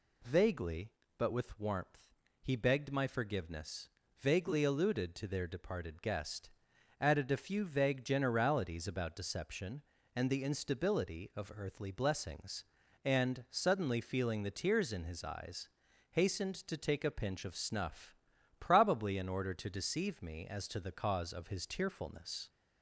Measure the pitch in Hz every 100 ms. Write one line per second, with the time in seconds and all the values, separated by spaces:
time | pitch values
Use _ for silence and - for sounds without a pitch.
0 | _ _ 120 151 220 139 87 82 107 _
1 | _ _ 117 120 - - 107 95 - -
2 | - _ _ _ - 127 123 143 143 139
3 | 135 - 104 101 82 80 76 - - _
4 | _ _ 135 175 180 151 143 139 196 147
5 | 90 - 98 95 87 90 - 90 82 78
6 | 113 90 76 - - - _ _ _ _
7 | 143 151 131 135 - 202 190 139 139 135
8 | 120 139 135 113 123 151 90 85 82 90
9 | 82 - 90 95 76 - 95 139 _ _
10 | _ 120 127 135 135 147 - 127 185 196
11 | 92 82 101 - 101 110 98 - 98 90
12 | 135 151 - 73 98 - - _ _ _
13 | 139 131 127 127 - - 180 196 156 117
14 | - 131 120 110 101 - 185 226 147 95
15 | 82 85 78 80 82 87 - _ _ _
16 | _ 165 190 - 190 185 - 156 - 147
17 | 151 - 104 92 95 - - 110 82 -
18 | - _ _ _ _ _ - 185 214 135
19 | 104 98 92 92 95 90 104 95 - 151
20 | 196 - 85 78 85 101 - 110 90 -
21 | 107 92 85 87 85 92 - - 190 -
22 | 78 80 - - - _ _ _